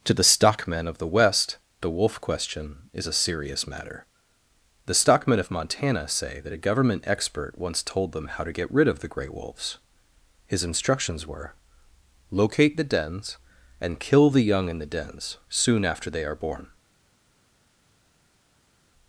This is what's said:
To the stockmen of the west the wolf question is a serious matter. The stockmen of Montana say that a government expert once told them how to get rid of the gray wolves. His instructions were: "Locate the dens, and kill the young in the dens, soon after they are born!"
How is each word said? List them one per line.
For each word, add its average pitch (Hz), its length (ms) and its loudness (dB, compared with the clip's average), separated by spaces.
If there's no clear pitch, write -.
To 110 100 2
the 92 80 2
stockmen 85 640 4
of 82 100 -6
the 82 100 -4
west 101 500 4
the 92 100 -2
wolf 90 300 0
question 76 580 -6
is 87 140 -8
a 80 80 -6
serious 73 540 -4
matter. - 400 -12
The 90 80 -2
stockmen 131 420 6
of 92 140 -4
Montana 90 560 -2
say - 360 -6
that 78 100 -8
a 80 120 -12
government 107 400 2
expert - 520 -4
once 85 260 -4
told 95 280 -2
them 76 160 -8
how - 160 -8
to 82 80 -6
get 85 220 -6
rid 143 160 6
of 80 120 0
the 76 100 -8
gray 67 180 -6
wolves. - 500 -10
His 90 160 -2
instructions 82 640 -2
were: 76 260 -12
"Locate 127 460 4
the 160 80 -2
dens, 90 500 -4
and 85 180 -4
kill 143 300 6
the 135 160 4
young 95 240 2
in 85 100 -6
the 76 80 -8
dens, 76 520 -8
soon 110 360 2
after 87 280 -4
they 80 120 -4
are 73 120 -6
born!" 71 340 -8